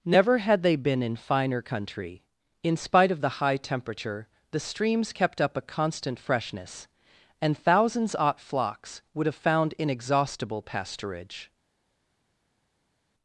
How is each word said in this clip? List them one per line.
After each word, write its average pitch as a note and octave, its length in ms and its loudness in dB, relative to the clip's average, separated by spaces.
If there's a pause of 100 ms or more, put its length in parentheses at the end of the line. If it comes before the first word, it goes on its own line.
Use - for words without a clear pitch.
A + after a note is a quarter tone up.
Never G3 340 6
had G3+ 240 2
they E3+ 140 6
been C3 260 2
in A#2 120 0
finer C3 460 0
country. G2 600 -8 (400)
In E3 120 2
spite F#3 360 4
of D#3+ 100 -2
the C#3 160 0
high C#3 200 2
temperature, A2+ 680 -6 (220)
the D#3 100 -2
streams A3 540 -2
kept - 300 0
up C#3+ 160 0
a - 40 -4
constant D#3 560 -4
freshness, - 680 -6 (540)
and D3+ 160 0
thousands A3 580 2
ot D3 260 0
flocks - 640 -4 (100)
would D3+ 140 -2
have D3+ 80 -2
found D#3+ 420 0
inexhaustible C3 840 -2
pasturage. F#2+ 880 -10 (1700)